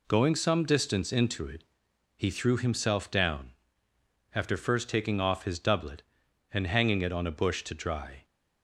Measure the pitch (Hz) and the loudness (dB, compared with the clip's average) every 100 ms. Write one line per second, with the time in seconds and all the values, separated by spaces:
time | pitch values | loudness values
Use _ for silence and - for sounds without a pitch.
0 | _ 107 139 156 - 165 151 143 - 101 | _ 4 4 2 2 2 4 2 2 -2
1 | 87 123 120 - 71 73 _ _ _ _ | 0 2 0 0 -8 -10 _ _ _ _
2 | _ _ 101 90 123 123 123 110 113 104 | _ _ -4 0 0 2 0 0 0 0
3 | - 101 87 73 64 _ _ _ _ _ | 0 2 2 0 -10 _ _ _ _ _
4 | _ _ _ 110 90 98 - 120 117 113 | _ _ _ -6 -2 -2 0 -2 0 -2
5 | 107 101 95 92 101 87 - 101 76 71 | 0 0 0 0 -4 -2 0 0 -2 -14
6 | _ _ _ _ _ 104 90 117 117 98 | _ _ _ _ _ -4 0 2 2 2
7 | 90 87 87 76 92 90 - 80 87 78 | 0 -2 -4 0 0 0 -8 -8 -6 -6
8 | 69 69 _ _ _ _ | -8 -16 _ _ _ _